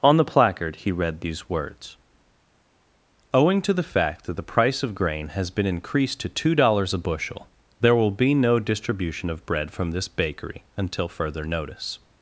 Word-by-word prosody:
On 145 +3 +9
the 160 - +5
placard 85 - +3
he 100 - -2
read 85 -3 -2
these 80 -2 -7
words: - - -6 1.4
"Owing 175 +9 +5
to 200 +1 +2
the 180 -4 -2
fact - - 0
that - - -6
the - - -10
price 130 +4 +3
of 125 -6 -2
grain 75 -6 -2
has 90 +3 -4
been 100 +1 -1
increased 130 +9 -1
to 120 - -5
two 160 +1 +1
dollars 105 - +4
a 95 - -1
bushel, 85 -3 -5 0.3
there 120 +1 +6
will 110 -3 +3
be 125 +8 +3
no 120 -4 +4
distribution 105 -4 -3
of 80 -1 -7
bread 75 0 -2
from 85 -3 -4
this 90 +2 -3
bakery - - -5
until 90 -2 -3
further 75 -1 -5
notice." 80 -2 -5
95 Hz, 180 wpm, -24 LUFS, 85-125 Hz, 1.4 s, On